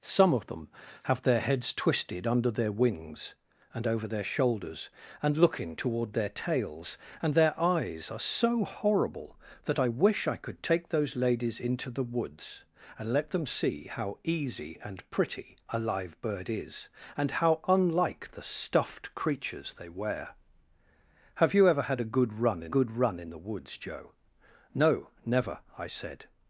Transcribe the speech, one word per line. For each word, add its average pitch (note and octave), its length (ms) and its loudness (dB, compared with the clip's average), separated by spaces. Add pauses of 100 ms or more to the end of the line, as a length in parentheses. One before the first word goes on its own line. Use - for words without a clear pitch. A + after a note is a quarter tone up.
Some F#3 320 4
of A2+ 140 0
them D#2 220 -8 (340)
have - 180 0
their B2 180 4
heads C3 340 0
twisted - 520 -2
under A#2+ 260 2
their A2 200 0
wings F#2+ 640 -2 (380)
and A2+ 140 -2
over A2+ 200 0
their G#2 160 -4
shoulders, G2+ 640 -2 (320)
and D3 160 2
looking A2+ 400 2
toward A#2 340 -2
their G#2+ 160 0
tails, F#2+ 720 -4 (240)
and D3+ 140 0
their D#3 220 4
eyes C#3+ 540 0
are A2 80 -8
so A#3 460 0
horrible D3+ 760 0 (240)
that D3 160 0
I C3 80 4
wish C#3+ 400 2
I B2+ 80 0
could - 260 -10
take E3+ 280 0
those D3+ 260 0
ladies B2 420 0
into B2 320 -2
the B2+ 140 -4
woods A#2 640 -6 (340)
and A2+ 140 -2
let D3 160 0
them E3+ 160 -2
see F2+ 380 -2
how G2+ 420 -4
easy C3 580 -4
and F#2+ 260 -10
pretty - 460 -4 (140)
a A#2 100 0
live G2 400 -2
bird G2 300 -4
is, G2+ 400 -6 (260)
and C#3+ 160 0
how D#3+ 360 2
unlike F3+ 640 2
the - 120 -12
stuffed - 720 -2
creatures - 600 -4
they F2 120 -14
wear. F2+ 480 -6 (1000)
Have - 180 4
you G3 160 8
ever C#3+ 140 2
had C3 180 0
a A2+ 100 -2
good B2 220 4
run G#2+ 300 2
in E2 120 -6
good C3 200 4
run A2+ 280 0
in E2 120 -10
the E2 80 -10
woods, F2+ 400 -8
Joe?" D2 340 -10 (640)
"No, C#3 360 2 (140)
never," A#2 360 0 (180)
I F2 80 -6
said. - 400 -10 (240)